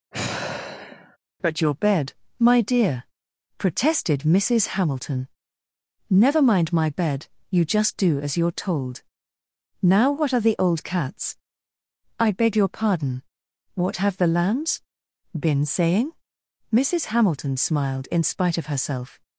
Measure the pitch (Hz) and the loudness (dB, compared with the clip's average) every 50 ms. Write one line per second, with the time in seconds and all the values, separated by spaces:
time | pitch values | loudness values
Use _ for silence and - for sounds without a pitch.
0 | _ _ - - - - - - - - - - - - - - - - - - | _ _ -8 -6 -6 -6 -6 -6 -6 -8 -8 -10 -10 -12 -14 -16 -18 -20 -20 -20
1 | - - _ _ _ _ _ _ - 165 156 - 165 151 143 _ - 208 202 170 | -20 -20 _ _ _ _ _ _ -4 -4 0 0 0 0 0 _ 0 2 2 2
2 | 139 135 - _ - _ _ _ 233 240 247 247 220 - 254 247 226 170 131 120 | 0 -4 -8 _ -20 _ _ _ 2 4 4 4 2 2 0 0 2 0 0 -4
3 | - _ _ _ _ _ _ _ _ _ _ _ - 185 - - 226 302 320 - | -8 _ _ _ _ _ _ _ _ _ _ _ -2 -2 0 2 0 0 0 0
4 | - - 147 135 139 151 165 196 - - 240 226 - - - 196 185 156 135 127 | 0 -2 -2 0 2 2 2 2 2 2 0 0 0 -2 -2 -2 0 0 -2 -4
5 | - - 135 127 131 - _ _ _ _ _ _ _ _ _ _ _ _ _ _ | -4 -4 -6 -6 -6 -8 _ _ _ _ _ _ _ _ _ _ _ _ _ _
6 | _ _ 180 190 220 220 - 320 277 240 208 180 165 151 170 160 160 156 151 - | _ _ 4 4 4 4 4 4 4 4 4 2 2 2 2 0 0 0 0 -2
7 | 175 156 139 139 - _ - - _ _ - 180 165 - - 214 214 - - - | -2 -2 -2 -4 -6 _ -20 -20 _ _ 0 0 0 2 0 0 0 -2 -2 0
8 | 196 180 151 135 143 143 - 175 165 170 - - - 196 170 143 131 127 123 - | 0 0 2 0 -2 -4 -2 0 -2 -2 -2 -4 -4 -2 -2 -2 -4 -6 -10 -12
9 | _ _ _ _ _ _ _ _ _ _ _ _ _ _ _ _ - 175 190 202 | _ _ _ _ _ _ _ _ _ _ _ _ _ _ _ _ 2 4 4 4
10 | 240 277 285 294 311 262 - 240 208 220 208 - 185 180 170 160 - - 180 180 | 4 2 2 0 -2 0 0 2 2 2 2 2 2 0 0 -2 -4 -4 -2 -2
11 | 139 131 - - - - - _ _ _ _ _ _ _ _ _ _ _ _ _ | -2 -4 -6 -10 -12 -12 -12 _ _ _ _ _ _ _ _ _ _ _ _ _
12 | _ _ _ - 233 220 190 - 233 226 - 220 196 190 - - 220 214 190 160 | _ _ _ 0 0 0 2 2 0 2 2 2 0 0 -2 -2 0 0 0 0
13 | 156 131 123 127 _ _ _ _ _ _ _ _ _ _ _ - 175 190 - - | -2 -4 -4 -6 _ _ _ _ _ _ _ _ _ _ _ -2 -2 -2 -2 -2
14 | 190 202 190 - 180 165 165 175 175 190 226 277 320 - - - _ _ _ _ | -2 -2 0 0 0 2 2 2 2 0 0 -2 -2 -6 -6 -8 _ _ _ _
15 | _ _ _ _ _ _ - 147 143 160 147 139 147 - - - 170 165 175 208 | _ _ _ _ _ _ -8 -2 0 0 2 2 0 -2 0 0 0 2 2 0
16 | 254 320 - _ _ _ _ _ _ _ _ _ _ _ - 233 269 - 359 330 | 0 -2 -6 _ _ _ _ _ _ _ _ _ _ _ 0 0 2 2 -2 -4
17 | - - 208 233 226 185 151 - - 139 135 127 - - 156 147 139 135 135 131 | -2 -2 0 2 2 2 0 -2 -2 -4 -4 -4 -2 -2 0 0 0 -2 -2 -4
18 | 131 - - 170 160 - - - 185 180 165 170 147 - 147 127 - - 139 127 | -6 -2 -2 0 0 -2 -2 0 0 0 0 -2 -4 -4 -4 -4 -4 -4 -4 -6
19 | 127 - - _ _ _ _ | -6 -8 -14 _ _ _ _